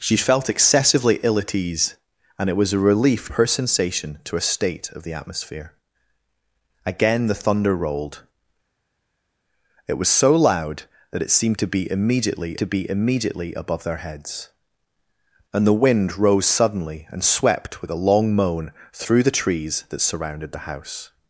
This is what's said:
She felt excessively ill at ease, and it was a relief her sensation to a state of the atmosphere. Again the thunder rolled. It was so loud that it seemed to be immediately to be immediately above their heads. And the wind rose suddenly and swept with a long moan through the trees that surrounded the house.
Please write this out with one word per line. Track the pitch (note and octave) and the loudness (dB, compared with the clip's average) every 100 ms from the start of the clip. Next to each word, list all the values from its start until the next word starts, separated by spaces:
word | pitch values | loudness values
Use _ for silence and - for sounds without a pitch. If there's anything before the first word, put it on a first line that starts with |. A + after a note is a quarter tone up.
She | - G#2+ | 0 0
felt | - C3 - | 4 2 0
excessively | G#2+ - C#3+ C#3 C#3+ A#2+ - | 2 4 4 4 4 4 2
ill | A#2 G#2+ | 2 0
at | G2 | 0
ease, | G2+ F2 E2 - - _ _ _ - | -4 -4 -2 -4 -6 _ _ _ -4
and | F#2+ | -2
it | F#2 | 2
was | G2+ | 2
a | G2+ | 4
relief | G2+ G#2 C#3 A2+ - | 4 6 4 2 -2
her | - A#2 | 0 2
sensation | - B2 - F2+ - D2+ D2+ | 2 -2 0 0 -4 -8 -12
to | - E2+ | -6 -4
a | - | -2
state | - G2 D2+ - | -2 -2 -4 -12
of | - | -12
the | E2 | -10
atmosphere. | D#2 F2 F2+ - D2+ D2+ _ _ _ _ _ _ _ _ _ _ _ F#2+ | -10 -10 -12 -10 -12 -14 _ _ _ _ _ _ _ _ _ _ _ -8
Again | F#2+ A2 A#2 A#2 | 0 2 2 0
the | G2+ | 0
thunder | - G#2 G2+ F#2 | 0 2 2 0
rolled. | D#2+ D2 D2 - _ _ _ _ _ _ _ _ _ _ _ _ _ _ _ _ - | -2 -4 -6 -12 _ _ _ _ _ _ _ _ _ _ _ _ _ _ _ _ -8
It | |
was | D2+ F2+ | -4 0
so | - C3+ | 4 4
loud | D#3+ C#3 F2+ D#2 D2+ - _ _ | 4 4 2 -4 -8 -14 _ _
that | F2 | -6
it | - | 0
seemed | A2 A2+ G#2+ | 0 0 0
to | F#2+ | -2
be | G2 F2+ | -2 -2
immediately | F#2+ G#2+ B2 A2 - E2+ D#2+ | 0 0 0 0 -4 -6 -4
to | G2+ | -4
be | G2 - | -2 -2
immediately | G2 A2+ B2+ G#2+ E2 F2 | -2 0 0 -2 -4 -8
above | - E2 E2 | -8 -6 -4
their | E2+ E2 | -4 -6
heads. | E2+ D2+ - - - _ _ _ _ _ _ _ _ _ _ | -8 -12 -12 -14 -16 _ _ _ _ _ _ _ _ _ _
And | G#2 G#2+ | 2 4
the | |
wind | G#2+ C3 A2+ F#2+ F#2 | 6 4 4 0 2
rose | G#2 G2 - | 4 4 2
suddenly | - A2+ G2+ D#2+ D#2 - | 2 0 0 -6 -10 -12
and | F2 | -4
swept | - - B2+ F2 - - | -2 2 2 0 -6 -12
with | - | -8
a | E2 F#2+ | 0 4
long | G2+ A2 G2+ | 4 4 2
moan | F#2+ E2 D#2 - - | 0 -2 -6 -14 -20
through | - - A#2 | -14 2 4
the | B2 - | 4 0
trees | - E2+ D#2 - - | -2 -2 -4 -8 -8
that | D2 | -4
surrounded | - E2 D#2+ D2+ D2+ | -4 -4 -8 -8 -10
the | D2 - | -12 -10
house. | C#2+ - - - _ | -12 -12 -16 -18 _